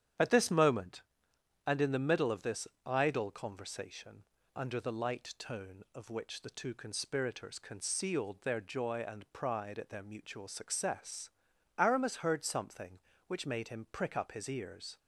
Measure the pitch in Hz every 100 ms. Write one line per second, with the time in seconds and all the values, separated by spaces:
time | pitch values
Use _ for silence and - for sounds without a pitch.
0 | _ - - 240 - 160 156 113 90 -
1 | _ _ _ _ _ _ - 143 143 131
2 | 139 170 131 104 120 107 - _ - 131
3 | 147 135 101 - 113 98 101 - 98 -
4 | 104 107 - _ _ - 127 120 123 113
5 | 120 123 - - - 113 95 95 - -
6 | 110 113 - - 110 - 135 113 113 -
7 | - 139 127 - 101 - - 104 - -
8 | 190 165 101 98 135 113 101 135 120 117
9 | 113 107 104 - 135 110 104 104 - 107
10 | 101 107 - 117 98 - - - 190 -
11 | - - - _ _ _ _ - 190 262
12 | 254 - 165 160 - 131 98 - 92 92
13 | _ _ _ 180 151 117 113 113 110 -
14 | 175 - - 110 107 135 90 92 - -